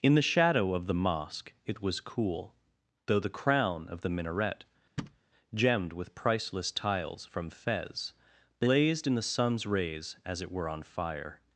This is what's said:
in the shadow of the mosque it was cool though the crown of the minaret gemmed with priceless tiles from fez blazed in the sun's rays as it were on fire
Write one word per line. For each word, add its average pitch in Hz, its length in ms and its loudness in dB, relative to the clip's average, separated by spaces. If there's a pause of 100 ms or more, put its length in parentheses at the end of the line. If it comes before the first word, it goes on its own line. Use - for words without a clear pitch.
in 143 120 8
the 151 120 4
shadow 139 460 4
of 87 140 -2
the 87 120 2
mosque 82 540 -2 (100)
it - 160 -6
was 95 200 -4
cool 92 560 -4 (500)
though 104 140 4
the 98 100 -2
crown 98 580 0
of 85 140 -10
the 95 80 -2
minaret 87 560 -2 (920)
gemmed 107 360 2
with 87 220 -8
priceless 110 580 -2
tiles 95 540 -4
from 85 260 -6
fez - 640 -6 (460)
blazed 147 480 4
in 131 80 4
the 117 80 2
sun's 120 460 0
rays 82 580 -2
as 90 160 -4
it 87 80 -8
were 90 180 -4
on 78 140 -4
fire 76 600 -6 (140)